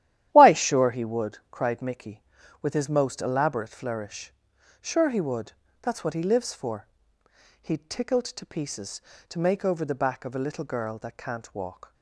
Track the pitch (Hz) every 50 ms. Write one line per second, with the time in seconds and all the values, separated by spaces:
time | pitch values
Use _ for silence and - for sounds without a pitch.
0 | _ _ _ _ _ _ _ 294 285 226 160 - - - 147 131 131 123 113 127
1 | 117 110 113 117 107 104 - - _ _ - - 139 120 120 - 127 127 123 -
2 | - 107 101 _ _ _ _ _ - - - _ - 147 - 151 139 135 151 147
3 | 139 127 - - - 127 127 131 147 156 139 117 107 110 - - - 123 117 110
4 | 104 101 - - - - _ _ _ _ _ _ _ _ _ _ - - - 330
5 | 330 294 240 208 165 139 123 117 107 - _ _ _ _ _ _ - 240 226 -
6 | - 160 147 165 165 190 226 247 240 - - - - 123 110 104 - _ _ _
7 | _ _ _ _ _ _ _ _ - - _ _ _ - 165 156 _ _ - -
8 | 240 - 262 247 240 - - - 185 _ - 170 147 - - - 98 - - -
9 | _ - - - - _ - 175 165 180 196 196 - 190 180 160 160 143 143 127
10 | 143 131 127 - - 127 120 135 131 147 - - 151 - 143 120 110 110 110 110
11 | - 117 _ - - 139 120 117 110 - _ 104 95 92 92 _ - - _ _